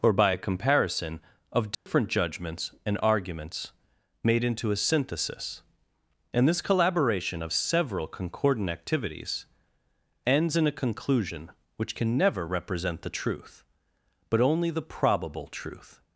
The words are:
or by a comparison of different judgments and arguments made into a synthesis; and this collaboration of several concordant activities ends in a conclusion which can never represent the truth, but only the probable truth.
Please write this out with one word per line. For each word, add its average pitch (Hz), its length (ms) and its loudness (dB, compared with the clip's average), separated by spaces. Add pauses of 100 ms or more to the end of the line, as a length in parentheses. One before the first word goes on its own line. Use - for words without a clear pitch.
or 113 120 6
by 98 180 4
a 92 80 0
comparison 95 800 0 (320)
of 110 200 0
different 117 360 0
judgments 85 640 -4 (120)
and 104 160 0
arguments 90 720 -2 (520)
made 117 200 4
into 120 280 0
a 101 40 2
synthesis; - 880 -4 (720)
and 123 140 6
this 175 140 2
collaboration 160 800 2
of 82 120 -4
several 113 560 -2
concordant 101 640 0
activities 85 760 -6 (800)
ends 151 300 2
in 160 120 4
a 147 40 4
conclusion 104 760 0 (280)
which - 180 -4
can 117 220 2
never 135 280 2
represent 87 580 -2
the 85 60 -6
truth, - 540 -4 (680)
but 113 120 2
only 165 300 2
the 156 120 -4
probable 85 640 0
truth. - 540 -12 (140)